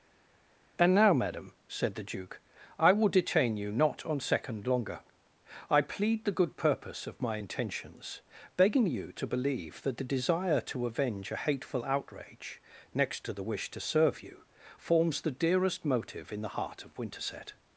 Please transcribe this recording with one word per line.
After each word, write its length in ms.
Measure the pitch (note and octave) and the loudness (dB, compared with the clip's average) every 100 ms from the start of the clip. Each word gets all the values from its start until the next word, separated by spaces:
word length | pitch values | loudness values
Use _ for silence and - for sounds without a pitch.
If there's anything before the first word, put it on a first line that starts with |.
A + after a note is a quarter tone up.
| _ _ _ _ _ _ _ - | _ _ _ _ _ _ _ 2
"And 140 | F3 | 4
now, 180 | F#3+ G#3+ | 8 6
madam," 440 | D3 G2 E2+ G2 _ _ | 6 2 -4 -12 _ _
said 280 | - A#2+ | -4 -2
the 80 | G#2 | -2
Duke, 360 | G#2 G#2 F#2 - _ - - - | -6 -8 -8 -14 _ -20 -20 4
"I 160 | E3 | 4
will 140 | G3+ G#3+ | 6 4
detain 500 | F#3 F3 E3+ B2 G#2+ | 4 4 2 2 0
you 140 | G#2 | -2
not 340 | G#2+ D3+ - | 2 2 0
on 140 | - D3 | -4 -4
second 500 | - B2+ - A2 A2+ | 0 -2 -2 -6 0
longer. 360 | B2+ G2+ E2+ - _ _ _ - - - | 0 0 -8 -10 _ _ _ -20 -20 0
I 100 | D3 | 0
plead 460 | C#3+ - G#3+ A3 - | 2 -2 0 2 -2
the 100 | F3 | 0
good 220 | E3 - | 0 2
purpose 480 | D#3 C3 G2 - - | 0 0 -4 -10 -10
of 160 | - | -4
my 160 | A#2+ G#2+ | -4 -2
intentions, 880 | G2+ - A2+ - G2+ - - - _ - - - | -4 -4 -4 -6 -12 -16 -14 -16 _ -20 -12 2
begging 320 | G3 B3+ G#3 | 4 4 2
you 240 | A2+ F2 | 0 -4
to 160 | - A#2+ | -6 -2
believe 560 | B2+ C3+ B2 E2 - | 0 0 -2 -6 -4
that 140 | C#3 A#2+ | -4 -4
the 120 | C3 | -2
desire 500 | C3+ B2+ E3+ F#3 C#3 | 0 2 0 2 0
to 260 | - B2+ A#2+ | 0 -4 -2
avenge 420 | A2+ C3 G2+ F#2+ | 0 -2 -2 -6
a 60 | A2 | -4
hateful 480 | - C#3 - B2+ | -2 -2 -2 -4
outrage, 760 | C3+ C#3 - F#2+ - - - - - - - | 0 -2 -2 -14 -16 -14 -14 -14 -20 -20 -6
next 320 | C3 C3+ - - | -2 -2 -2 -6
to 80 | |
the 100 | G2+ | -4
wish 260 | G2+ G#2 - | -4 -4 -6
to 100 | - | -8
serve 440 | - D#3 D#3 - | 0 4 4 2
you, 220 | - - - _ - - | -16 -18 -20 _ -20 -20
forms 460 | - E3+ E3+ - | 2 2 4 0
the 160 | D#3 C3 | -6 0
dearest 480 | E3 F#3 F#3 - | 2 2 2 0
motive 480 | D3 B2 - E2+ D#2+ | 0 0 0 -10 -8
in 80 | G#2+ | -6
the 160 | G#2+ - | -4 -4
heart 280 | F2+ - | -6 -8
of 120 | - - | -14 -10
Winterset." 560 | A2+ - - - - - _ | -8 -8 -10 -10 -16 -20 _